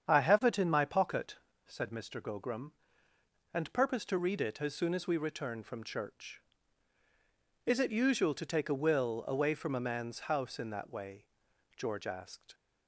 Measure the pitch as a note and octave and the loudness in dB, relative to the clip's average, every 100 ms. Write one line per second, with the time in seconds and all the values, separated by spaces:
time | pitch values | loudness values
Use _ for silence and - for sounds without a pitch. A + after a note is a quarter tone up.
0 | - D3+ C3 G#3 B3 - F3 D3+ C#3+ F#3+ | 6 4 8 6 6 2 2 2 4 2
1 | F3+ C3+ - - _ _ _ - B2 A2+ | 2 -2 -4 -14 _ _ _ -8 -6 -6
2 | - A#2+ A2+ G#2 B2 A2+ D3 _ _ _ | -8 -8 -6 -6 -6 -6 -8 _ _ _
3 | _ _ _ _ _ E3+ D#3 - C4+ A#3+ | _ _ _ _ _ -4 -2 0 2 0
4 | - F#3 F3 G3 A#2 - D3 - E3+ F3+ | -2 0 0 0 -2 -2 -6 -2 0 0
5 | - E3 D3+ - C3+ A2+ G#2+ A#2 A2 B2+ | 0 0 -2 -4 -6 -6 -8 -10 -6 -4
6 | G#2 _ - - _ _ _ _ _ _ | -6 _ -16 -16 _ _ _ _ _ _
7 | _ _ _ _ _ _ - B3 C4 G#3+ | _ _ _ _ _ _ 0 2 2 2
8 | C4 C4 E3+ C#3 E3+ E3 C#3+ C#3 D#3 D3 | 2 4 2 0 -2 -2 0 2 4 4
9 | A#2+ A2+ - C3+ D3 D#3 D3+ C3 B2 A#2+ | 2 -2 -2 2 2 2 -2 -2 0 -2
10 | A#2 A2+ - D3+ B2+ - A2+ G#2 - A2 | -4 -8 -2 -2 -2 -6 -6 -6 -6 -8
11 | G2 G2 _ _ _ _ _ - B2 G#2 | -8 -12 _ _ _ _ _ -6 -4 -2
12 | - F#2 F#2 - - - _ _ | -4 -8 -10 -20 -20 -20 _ _